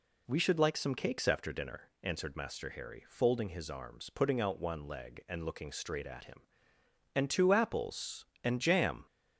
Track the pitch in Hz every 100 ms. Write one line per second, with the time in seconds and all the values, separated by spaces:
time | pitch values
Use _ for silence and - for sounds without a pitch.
0 | _ _ - 147 - 165 156 - 143 127
1 | - 262 - 76 80 71 69 - - _
2 | 95 80 76 69 71 - - - 58 57
3 | - - 123 120 104 87 76 67 60 58
4 | - - 139 131 101 87 85 80 71 67
5 | 62 60 - 85 80 - 76 - - 76
6 | 69 62 - - _ _ _ _ _ _
7 | _ - 139 - 185 202 233 82 52 -
8 | - - - _ 123 123 151 185 101 60
9 | - _ _